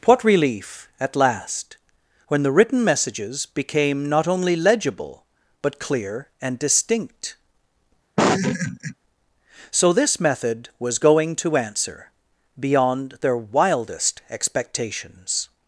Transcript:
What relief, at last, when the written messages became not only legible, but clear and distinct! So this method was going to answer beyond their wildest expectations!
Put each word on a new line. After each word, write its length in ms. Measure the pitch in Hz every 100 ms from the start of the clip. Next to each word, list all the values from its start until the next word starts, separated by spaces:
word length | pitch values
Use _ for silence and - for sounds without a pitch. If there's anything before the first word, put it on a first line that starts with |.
What 180 | - 247
relief, 640 | 220 190 143 104 - - - _
at 160 | 135
last, 640 | 143 131 107 - - - - _ _ _ _ _
when 140 | 147
the 100 | 139
written 340 | 143 233 254 220
messages 600 | 143 - 107 104 139 -
became 640 | - 139 151 143 143 143
not 200 | 151 160
only 280 | 185 180 170
legible, 720 | 180 233 143 95 73 - _ _ _ _
but 180 | 143 -
clear 500 | - 135 98 110 139 _
and 180 | 131 127
distinct! 800 | 143 - - 226 160 _ - - _ _ _ _ _ _ _ - - - 190 - 170 - - - _ _ _ _ _ - -
So 220 | - 175
this 280 | 175 285 -
method 480 | 160 127 120 113 120 _
was 200 | 120 117
going 400 | 151 156 160 160
to 180 | 175
answer 540 | 151 110 104 - - - _ _ _ _ -
beyond 600 | 135 139 127 131 131 -
their 160 | 139 120
wildest 840 | 107 123 190 143 104 82 - - _
expectations! 1200 | 113 - 131 - - 117 - 90 92 92 - - _